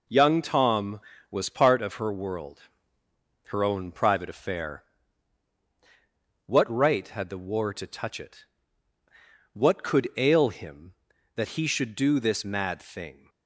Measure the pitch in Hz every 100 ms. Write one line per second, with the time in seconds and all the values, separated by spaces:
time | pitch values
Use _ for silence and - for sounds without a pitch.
0 | _ 120 147 165 - 143 127 107 101 104
1 | - - _ 98 - - 135 127 104 -
2 | 110 98 98 90 71 71 - _ _ _
3 | _ _ _ _ - 101 101 98 90 -
4 | 110 95 - - - 87 78 69 _ _
5 | _ _ _ _ _ _ _ _ _ _
6 | _ _ _ _ - 135 - 117 147 117
7 | - 107 92 95 92 110 107 98 92 -
8 | 113 - - - _ _ _ _ _ _
9 | _ _ _ _ _ 104 139 160 - 147
10 | 120 - 135 165 135 - 82 71 80 _
11 | _ _ _ - 110 - 156 - 120 104
12 | 139 147 113 104 101 101 95 87 - -
13 | 80 67 _ _